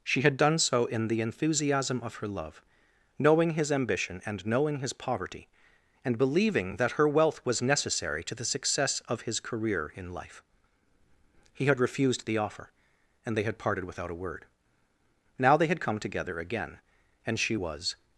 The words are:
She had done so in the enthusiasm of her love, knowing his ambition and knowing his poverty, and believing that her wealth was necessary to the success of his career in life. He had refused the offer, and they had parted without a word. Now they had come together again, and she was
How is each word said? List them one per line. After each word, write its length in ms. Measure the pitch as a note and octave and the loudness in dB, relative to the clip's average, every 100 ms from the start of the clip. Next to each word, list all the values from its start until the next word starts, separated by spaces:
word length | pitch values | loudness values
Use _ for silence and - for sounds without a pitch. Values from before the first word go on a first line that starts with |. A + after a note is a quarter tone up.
She 180 | - C#3 | 0 4
had 160 | C#3+ C3 | 4 4
done 200 | D3+ D#3+ | 2 4
so 280 | - B2 | 2 2
in 220 | A#2+ A2+ A2 | 0 0 0
the 140 | A2+ | 0
enthusiasm 800 | A2+ - D#3 D3 D3 C#3 C3 B2+ | -2 -2 0 0 0 0 0 -4
of 120 | A#2 | -6
her 120 | - G#2+ | -8 -8
love, 340 | F#2+ D#2+ - _ _ _ _ _ - | -6 -8 -14 _ _ _ _ _ 2
knowing 320 | C#3+ D#3+ E3+ | 4 6 4
his 200 | D#3 D3 | 0 0
ambition 500 | C#3 B2 - - F2+ | 0 0 -2 -2 -8
and 200 | - G#2 | -8 -6
knowing 340 | A2 B2 D3+ C#3+ | -2 0 0 -2
his 140 | B2+ | -6
poverty, 540 | - - A2+ E2+ E2 - _ _ _ _ _ | -6 -4 -4 -4 -10 -18 _ _ _ _ _
and 140 | C3 A2+ | -4 2
believing 600 | C3 D#3 A3 D3 F#2 G#2 | 2 4 4 2 -2 0
that 160 | A#2+ | 0
her 140 | - D3+ | 4 4
wealth 340 | C#3+ D#3+ - | 6 4 2
was 160 | - A2+ | -2 0
necessary 640 | B2 C#3+ A2 - E2 D2+ | 2 2 0 -4 -2 -6
to 120 | - | -6
the 100 | A2 | -6
success 560 | - - - - C3+ - - | -4 -2 -2 0 -2 -2 -4
of 140 | A#2+ | -4
his 180 | - G#2+ | -2 -6
career 540 | - A#2 A2 F#2 D2+ | -6 -4 -2 -2 -4
in 180 | - F2+ | -10 -12
life. 300 | F2 D2+ - _ _ _ _ _ _ _ _ _ _ _ | -12 -12 -20 _ _ _ _ _ _ _ _ _ _ _
He 120 | - | -2
had 140 | C3+ C3+ | 2 4
refused 460 | B2 - C3+ A#2+ | 2 4 2 2
the 140 | - A2 | -2 -2
offer, 320 | G#2 - - _ _ _ _ _ | -2 -6 -18 _ _ _ _ _
and 120 | - A2 | -4 -2
they 60 | |
had 160 | G#2+ G#2+ | -2 -2
parted 240 | A2 F#2+ | -2 -2
without 280 | F2+ F#2 F2 | -4 -8 -8
a 40 | |
word. 300 | E2+ F#2 D2 - _ _ _ _ _ _ _ _ - | -6 -8 -10 -16 _ _ _ _ _ _ _ _ 2
Now 200 | B2+ D3+ | 6 6
they 100 | D#3+ | 4
had 140 | - | 0
come 180 | - G#2 | -2 -2
together 400 | G#2+ F2 F2 E2 | -4 -4 -6 -6
again, 400 | F2 A2 D2 D2 _ _ _ _ | -6 -6 -6 -12 _ _ _ _
and 140 | - A2+ | -4 -2
she 160 | - | 0
was 440 | A2 E2+ D2+ F2+ - _ | -2 -2 -4 -6 -8 _